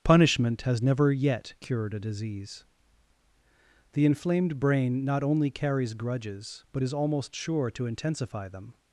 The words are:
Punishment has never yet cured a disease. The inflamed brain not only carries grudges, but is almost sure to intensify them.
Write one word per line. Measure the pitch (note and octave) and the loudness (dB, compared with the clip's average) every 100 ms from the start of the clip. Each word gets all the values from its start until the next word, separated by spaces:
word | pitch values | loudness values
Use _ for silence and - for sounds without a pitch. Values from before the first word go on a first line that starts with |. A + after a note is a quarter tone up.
Punishment | - E3 D#3+ - A#2+ A#2 | 8 8 8 4 0 0
has | B2+ A#2+ | -2 2
never | B2+ C3+ C#3+ | 2 4 2
yet | C#3 C#3+ A2+ - - | 4 0 -2 -6 -18
cured | - A#2+ G#2+ | -6 -4 -4
a | G#2 | -6
disease. | G#2+ G2+ A2 G2+ G2 - _ _ _ _ _ _ _ _ _ _ _ _ _ | -6 -6 -8 -8 -12 -16 _ _ _ _ _ _ _ _ _ _ _ _ _
The | D3 | 2
inflamed | D3 D3 F3 F3 F3+ C#3 | 2 2 0 0 0 0
brain | C#3 C#3 B2+ B2 | 2 2 2 0
not | C3+ C#3 | -2 -2
only | C#3+ D3+ C#3+ | 0 2 0
carries | - D3 C3+ A#2+ | -2 -2 0 -2
grudges, | A2 A#2+ B2+ A2 G2 G#2 - _ | -4 -6 -4 -6 -10 -14 -18 _
but | D3+ | -4
is | C3 | -4
almost | C#3+ D3 D3 - | 0 0 -2 -4
sure | - - D#3+ B2 | -8 -4 -2 -2
to | - A#2+ | -4 -6
intensify | A#2 D#3+ D#3+ B2 G#2+ F#2+ | -4 -4 -4 -6 -6 -10
them. | F#2+ A2 - _ | -12 -16 -20 _